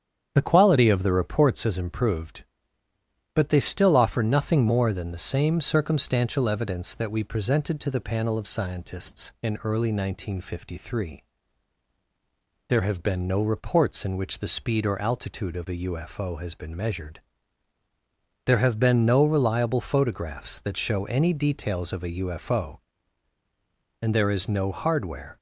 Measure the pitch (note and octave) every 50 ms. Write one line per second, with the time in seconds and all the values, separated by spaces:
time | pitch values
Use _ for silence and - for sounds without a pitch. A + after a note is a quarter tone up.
0 | _ _ _ _ _ _ _ C#3 - - - F3+ G3+ G#3 D#3+ B2+ B2 A2 G2+ F#2
1 | F#2 G2 F2+ F#2 F2 - - - D3+ C3+ - - - A2+ F2+ F#2 F2 F2 - -
2 | B2+ A2+ F2+ D#2+ E2 D#2+ _ - - _ _ _ _ _ _ _ _ _ _ _
3 | _ _ _ _ _ _ _ D#3 D3+ - - C#3+ - - - - G3 F#3+ D#3+ B2+
4 | A#2 - - B2+ A2 A2 C3 D3 - - E3+ D3 A#2+ G#2+ A#2 B2 A#2+ A2+ G2+ F#2
5 | E2+ F2 E2+ E2+ - - - C3+ D3 D#3 E3 E3+ - - - D#3 D3+ - D#3+ C#3+
6 | - - C3 A#2+ B2 A#2 - C#3 B2+ A2 G#2 G#2 A2+ G2 F#2 F2+ F2 - - -
7 | A#2 G#2 G#2+ A2 G#2 _ - A2+ G2 A#2 C3+ D3+ D3 - D#3+ D3 - D3 C3 B2
8 | - - A#2 A2+ A2+ A#2 A2 A2 G#2 - - - G2 F2+ F2+ F2+ F2 - - F2
9 | - - - - - - _ _ - A2+ G#2+ - - A2 G#2+ A2+ A#2 A2+ G#2+ G2+
10 | F#2+ G2 F#2+ - - - G2 F#2 - - F2 E2+ - - F2 - - - - A#2
11 | G2 D#2+ D2+ - _ _ _ _ _ _ _ _ _ _ _ _ _ _ _ _
12 | _ _ _ _ _ _ _ _ _ _ _ _ _ _ B2 A2+ F2+ G2+ G2+ F2+
13 | - G#2 F#2+ F2+ F2+ F#2 F#2 G2+ G#2+ G#2+ A2 - - - - E3+ C#3+ - - -
14 | - G2 F#2 F#2 F#2+ - - - G2+ F#2+ - - - A#2 A2+ A2 G2+ G#2 G2+ -
15 | G2+ A2 B2 - - - - - G#2 F2+ D#2+ F2+ E2 F2+ F2 E2+ F2+ F#2 F2 E2
16 | D#2+ - - - G2+ F2+ F2 D2+ F2+ F2 - _ - D#2+ D#2+ E2+ G#2 A2+ G#2 -
17 | D#2 D2+ D#2 - _ _ _ _ _ _ _ _ _ _ _ _ _ _ _ _
18 | _ _ _ _ _ _ _ _ _ - B2+ G#2+ A#2+ B2+ A2+ G#2+ B2 B2+ B2 A#2+
19 | A2+ A#2 B2 C3+ D3 D3+ D#3 D3+ C3 A2+ A2 A#2+ A#2+ A2+ B2 A#2+ - - - C#3
20 | C#3 A#2+ G2+ - F2 D#2+ D2 - - - - - _ G#2 F#2 - - - A2 G2
21 | G2 - A2+ C3 D#3+ F3+ E3+ C#3 D3 D3 C#3+ - - G#2 F#2+ F2+ F2 - - F2
22 | F2 F2 E2+ F#2 F#2+ F2+ F2 E2 - - B2+ A2 E2+ - - - _ _ _ _
23 | _ _ _ _ _ _ _ _ _ _ _ _ _ _ _ _ _ _ _ _
24 | - A2+ G#2 A2 G#2 G2+ G2+ F#2+ - - G#2 G2 F#2+ G2 F#2+ - - D#3+ E3 D3
25 | G#2 E2+ D2+ C#2+ C#2 - - _